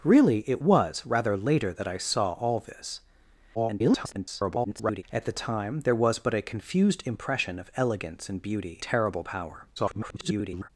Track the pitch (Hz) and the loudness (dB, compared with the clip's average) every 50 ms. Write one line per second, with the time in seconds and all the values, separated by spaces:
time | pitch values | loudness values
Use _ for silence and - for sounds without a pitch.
0 | - 156 220 294 277 170 117 - - - 127 - 139 185 196 147 95 80 - - | 6 8 8 8 8 8 4 2 0 -2 -4 2 4 6 6 6 4 2 -4 -10
1 | - 120 120 117 117 113 101 95 101 135 156 147 113 95 87 - 98 92 90 92 | -4 0 0 0 2 0 0 0 2 2 2 2 2 -2 -4 -4 -6 -6 -6 -6
2 | - - - 120 104 92 82 - 120 120 120 110 - - - - - - - - | -4 -2 0 0 0 0 -2 -2 -2 -2 -2 -2 -4 -8 -18 -14 -12 -12 -12 -12
3 | _ _ _ _ _ _ _ _ _ _ - 110 113 113 104 98 - - 254 - | _ _ _ _ _ _ _ _ _ _ -4 -2 -2 -2 0 2 4 4 4 2
4 | - - - 101 95 - - - 101 95 87 117 120 104 104 - 107 107 104 98 | 0 -8 -8 -8 -8 -8 -4 -4 -4 -2 0 -2 -2 -2 -4 -2 -2 -2 -2 -2
5 | - - - 113 - - 107 - - - 113 107 101 104 135 156 - 127 120 113 | -8 -6 -6 -4 -4 -4 -6 -4 -4 -4 -4 -4 -4 -4 -6 -2 2 2 2 4
6 | 117 117 110 - - 120 113 107 - - - 104 - - - 185 196 208 185 - | 4 2 2 2 -2 0 0 0 -2 -4 -8 -8 -8 0 2 4 4 4 2 0
7 | - 127 113 - - - 135 120 - - 90 92 90 - - - 131 120 110 95 | -4 -6 -6 -6 -4 -4 -2 -2 -2 -4 -6 -10 -12 -8 -2 0 0 0 0 -2
8 | - 80 80 - - - 98 90 - 104 107 104 95 87 80 - - - - 120 | -4 -10 -10 -12 -10 -8 -8 -6 -4 -4 -4 -4 -4 -6 -10 -12 -4 0 2 2
9 | 110 104 90 87 82 - - 92 87 80 80 - - _ _ - 110 98 - 104 | 2 2 0 -4 -6 -4 -6 -6 -6 -8 -10 -16 -20 _ _ -2 -2 -2 -2 -4
10 | 110 - - - - - 104 104 104 - - 92 101 - _ | -8 -8 -10 -8 -4 -2 -2 -2 -2 -4 -6 -10 -10 -12 _